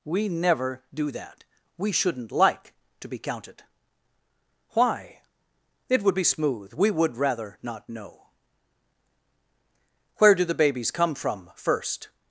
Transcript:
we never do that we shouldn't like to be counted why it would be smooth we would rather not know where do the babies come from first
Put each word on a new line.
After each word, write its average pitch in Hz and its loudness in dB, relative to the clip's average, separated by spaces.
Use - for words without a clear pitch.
we 196 -2
never 156 0
do 147 -2
that 107 -12
we 202 -2
shouldn't 127 -2
like 156 2
to - -14
be 120 -8
counted 117 -10
why 160 0
it 247 2
would 196 4
be 180 0
smooth 123 -2
we 185 2
would 156 0
rather 113 -2
not 113 -8
know 110 -12
where 208 8
do 175 0
the 160 -4
babies 135 0
come 165 -2
from 101 -8
first - -4